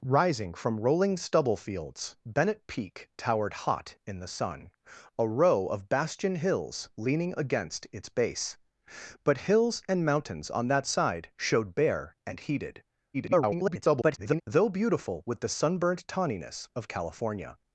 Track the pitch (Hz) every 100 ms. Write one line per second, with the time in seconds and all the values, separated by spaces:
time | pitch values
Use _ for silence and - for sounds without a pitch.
0 | 127 139 180 117 92 82 123 110 117 165
1 | 196 185 - 165 135 104 - 95 73 -
2 | - - 120 110 180 214 - - 95 -
3 | - - 123 113 104 - - 87 - -
4 | - 92 90 - 104 80 92 _ - -
5 | - - 113 117 175 117 92 101 98 131
6 | 156 - 196 180 180 127 67 - - -
7 | 117 151 175 - 139 123 85 - - 107
8 | - - 117 - - - _ _ - -
9 | - - - 135 - 214 233 220 - 190
10 | 156 147 - 80 73 - 120 139 - -
11 | 147 85 - - - 123 104 87 151 85
12 | 67 _ - 92 - 143 76 - _ _
13 | _ 131 - 175 110 87 95 - 165 135
14 | 156 - 104 170 - 143 220 185 233 151
15 | - 85 120 120 110 - 151 180 175 180
16 | - 190 175 98 64 - - - 110 101
17 | 85 - 113 104 69 - _